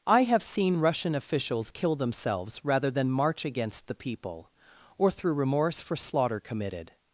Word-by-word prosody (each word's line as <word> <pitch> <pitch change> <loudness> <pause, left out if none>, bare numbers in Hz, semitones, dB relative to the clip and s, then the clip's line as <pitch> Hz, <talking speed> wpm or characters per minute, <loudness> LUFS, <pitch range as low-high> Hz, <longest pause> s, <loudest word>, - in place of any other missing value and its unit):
I 230 +5 +8
have 235 -4 +4
seen 185 -3 +1
Russian 165 +1 +2
officials 130 -6 -2
kill 165 -4 0
themselves 120 -3 -3
rather 140 -1 +2
than 130 -1 +1
march 150 +5 +1
against 120 -8 -5
the - - -6
people, 110 -9 -9 0.5
or 195 0 +5
through 175 -3 -1
remorse 145 +3 +1
for 170 - -4
slaughter 125 -8 0
committed. 100 -8 -7
140 Hz, 160 wpm, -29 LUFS, 120-165 Hz, 0.5 s, I